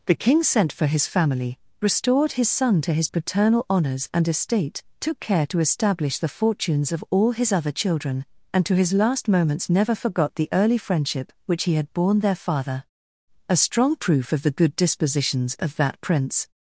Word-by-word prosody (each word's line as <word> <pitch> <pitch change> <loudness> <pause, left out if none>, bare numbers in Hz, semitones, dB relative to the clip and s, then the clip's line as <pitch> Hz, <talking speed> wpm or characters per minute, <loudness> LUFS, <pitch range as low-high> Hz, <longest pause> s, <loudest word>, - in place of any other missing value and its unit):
The 175 - +4
king 275 - +3
sent 210 - +3
for 155 - -1
his 150 0 +2
family, 130 -7 -1 0.2
restored 255 +8 +2
his 245 -3 +1
son 240 - +2
to 160 +3 -2
his 160 +1 0
paternal 205 +7 +1
honors 140 -8 -1
and 170 -1 0
estate, 165 0 -1 0.2
took 320 +1 -4
care 180 -8 0
to 170 - -2
establish 165 - +1
the 160 -4 -3
fortunes 170 -10 -1
of 165 - -5
all 205 +5 +3
his 240 -2 0
other 160 -6 0
children, 145 -6 -2 0.3
and 185 -2 +2
to 190 - +1
his 185 0 +2
last 225 +6 +1
moments 175 -5 +1
never 205 +6 +3
forgot 180 -9 -2
the 155 -1 -2
early 220 +5 +3
friendship 150 -10 -3
which 175 -2 -1
he 170 -3 +1
had 150 -2 -3
borne 195 +4 +2
their 200 -2 +1
father; 135 -7 -4 0.6
a 185 - +2
strong 250 - +3
proof 150 - 0
of 150 - 0
the 150 - +1
good 155 0 +1
dispositions 140 -7 0
of 155 -3 -4
that 145 -3 -1
prince. 140 -7 -1
170 Hz, 185 wpm, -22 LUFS, 150-210 Hz, 0.6 s, The